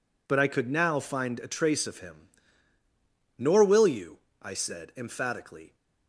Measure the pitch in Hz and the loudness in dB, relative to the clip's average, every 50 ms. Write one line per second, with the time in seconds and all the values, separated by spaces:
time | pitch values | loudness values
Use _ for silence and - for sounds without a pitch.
0 | _ _ _ _ _ - 143 135 139 139 - 143 127 120 139 160 170 170 156 139 | _ _ _ _ _ -2 2 2 2 2 0 -2 -4 -2 0 0 0 0 0 -2
1 | - - 143 131 127 123 120 120 - 131 - - 165 156 151 - - 107 92 - | -4 -4 -6 -4 -4 -4 -6 -8 -10 -10 -4 -2 0 0 0 0 -4 -6 -8 -12
2 | 92 87 78 78 80 _ _ _ _ _ _ _ _ _ _ _ _ _ _ _ | -16 -18 -18 -20 -20 _ _ _ _ _ _ _ _ _ _ _ _ _ _ _
3 | _ _ _ _ _ _ _ - 120 143 180 220 214 190 202 220 220 180 131 104 | _ _ _ _ _ _ _ -2 0 4 6 6 6 8 8 6 6 4 2 0
4 | 87 80 - _ _ _ _ _ - 101 98 - - - 95 85 82 80 _ 135 | -8 -12 -16 _ _ _ _ _ -12 -10 -8 -6 -6 -8 -8 -12 -12 -14 _ -12
5 | 120 110 - - 131 123 117 95 - - - 80 80 - _ _ _ _ _ _ | -12 -10 -6 -6 -4 -4 -4 -6 -10 -16 -20 -20 -20 -20 _ _ _ _ _ _
6 | _ | _